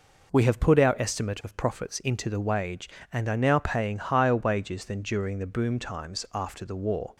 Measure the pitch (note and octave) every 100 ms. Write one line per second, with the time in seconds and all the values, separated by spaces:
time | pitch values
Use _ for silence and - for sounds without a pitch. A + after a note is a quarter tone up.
0 | _ _ _ C3+ B2 A2 - D3+ C3+ -
1 | A2+ - G#2+ G2+ - - A#2+ - - -
2 | - A#2+ A2+ G#2 G#2 G#2+ F2+ F2+ - -
3 | - A#2+ A2 A2 C3 D3 - A#2+ G#2+ G#2
4 | - C3 B2+ A#2+ A2+ G#2 G2+ F#2 - G2+
5 | G2 G#2+ G2 G2 F#2 A#2+ A#2 A#2+ - E2+
6 | D#2 G2+ - G#2 F#2 - F#2+ F#2+ G2+ F2+
7 | -